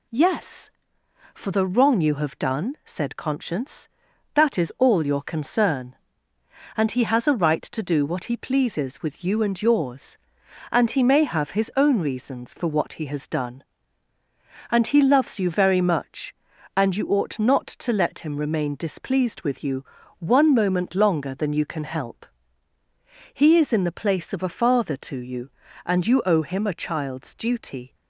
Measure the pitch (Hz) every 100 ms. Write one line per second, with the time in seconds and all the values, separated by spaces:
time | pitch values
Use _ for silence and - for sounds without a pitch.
0 | _ 226 349 285 - - - _ _ _
1 | _ _ - - 202 190 190 196 277 226
2 | 156 139 147 - 147 135 208 294 - -
3 | 139 - 160 147 - 180 269 - - _
4 | _ _ _ - 302 - 165 - 262 185
5 | 143 143 - 160 143 - 202 139 123 -
6 | _ _ _ _ _ - - - 220 240
7 | 190 226 294 247 165 160 - - 190 160
8 | 143 175 - 233 - 269 254 - 131 -
9 | 156 - 170 214 208 190 214 226 131 127
10 | - - _ _ _ - - 247 233 277
11 | 247 285 277 165 147 208 220 - 294 233
12 | 151 131 - 127 123 - 165 151 - -
13 | 143 139 - 151 123 127 _ _ _ _
14 | _ _ _ _ _ - - 240 233 294
15 | 277 277 - - 180 185 190 185 180 160
16 | - - - _ _ _ - - 196 185
17 | 208 202 - - 214 277 - - - 214
18 | 175 - 156 143 151 156 147 143 160 -
19 | - 269 247 - 147 131 139 131 - -
20 | - _ 165 254 311 247 202 185 180 185
21 | 208 160 135 131 147 147 147 160 147 156
22 | 120 - - _ _ _ _ _ _ _
23 | _ - - - 302 339 302 214 175 -
24 | 214 190 - 165 185 - 240 254 220 139
25 | - 131 123 123 131 _ - - - 180
26 | 175 262 - 165 147 180 214 151 - 160
27 | 139 131 - - 156 233 - 131 123 _